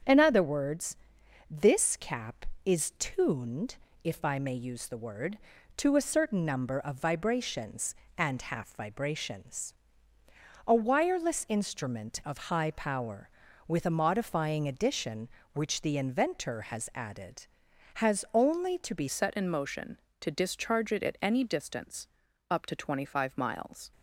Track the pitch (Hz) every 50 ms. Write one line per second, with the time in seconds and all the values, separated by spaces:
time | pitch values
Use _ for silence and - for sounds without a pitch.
0 | - - 269 285 302 320 247 202 175 139 147 143 139 143 156 170 - - - -
1 | - - - - - - - - - - 156 151 - 208 349 427 - - - -
2 | - - 143 120 110 113 - - - - - - - 196 180 160 - - _ _
3 | - - - - 370 302 170 127 123 117 117 143 220 262 - - - _ _ -
4 | - 165 160 - - 151 139 135 139 135 127 123 120 127 123 120 - - 127 113
5 | 113 117 101 104 131 180 214 - - - - - - - - - - 285 285 285
6 | 247 - - 311 320 - 220 185 165 156 135 127 127 120 131 139 - 147 135 127
7 | - 165 170 165 170 220 240 254 233 - - - 113 101 - 160 - - - -
8 | - - - - 170 147 131 123 - - - 117 104 - - - 110 104 104 -
9 | 139 147 156 - - - 110 98 - - - - - - - _ _ _ _ _
10 | _ _ _ _ _ - - - - - - - - - 233 233 214 226 262 294
11 | 330 359 370 359 330 339 311 - - - 214 208 196 - - - 151 127 120 110
12 | 107 113 - - - 147 143 - - - 180 165 156 156 156 - - 147 139 131
13 | 120 113 101 98 - - - - - - - - - - 175 170 - 180 165 160
14 | 156 160 190 226 233 - - 165 156 156 156 151 147 143 127 - 208 262 285 -
15 | - - 110 110 113 120 - - - _ _ 147 151 - - - - 156 143 143
16 | 135 131 127 160 240 349 349 - - - 120 110 101 - 117 110 - - - 127
17 | 117 107 98 - 95 87 - - - _ _ _ _ _ _ _ - - - -
18 | 226 220 208 190 - - - 226 247 294 330 349 359 370 359 349 - - 214 -
19 | 143 135 - - 202 196 - 208 190 180 170 147 139 - - - - - - _
20 | _ _ _ _ - 165 156 - - - - - - - 226 226 220 - 220 202
21 | - - - - - 202 226 254 262 220 - 147 - - - 120 - - - -
22 | - _ _ _ _ _ _ _ _ _ 180 165 - - - - - - 143 135
23 | 139 - - 139 131 131 - - 127 117 - - - - - - - - _ -